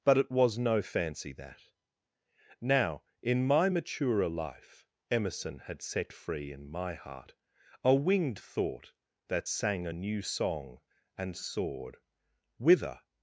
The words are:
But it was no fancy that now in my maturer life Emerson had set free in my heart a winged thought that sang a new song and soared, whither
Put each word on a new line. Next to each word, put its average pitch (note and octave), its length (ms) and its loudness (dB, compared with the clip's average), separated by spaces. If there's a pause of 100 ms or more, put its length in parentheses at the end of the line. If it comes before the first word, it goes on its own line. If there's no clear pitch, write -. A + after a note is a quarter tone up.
But C3+ 140 6
it C3+ 140 0
was B2 260 4
no A2+ 240 2
fancy E2 520 -4
that C2+ 260 -14 (1000)
now A#2+ 440 0 (180)
in B2 260 2
my D#3 220 6
maturer B2+ 640 2
life D#2+ 580 -8 (240)
Emerson F#2+ 480 -2
had - 220 -10
set - 320 -6
free D2 380 -6
in C#2+ 160 -12
my F2 260 -6
heart C2+ 400 -14 (500)
a C3 100 6
winged C#3+ 460 2
thought D2+ 540 -4 (340)
that F2 220 -4
sang G2 400 -2
a E2+ 60 -4
new G2 320 -4
song D2+ 580 -4 (360)
and F#2+ 200 -6
soared, C2+ 640 -6 (600)
whither A#2 460 4 (200)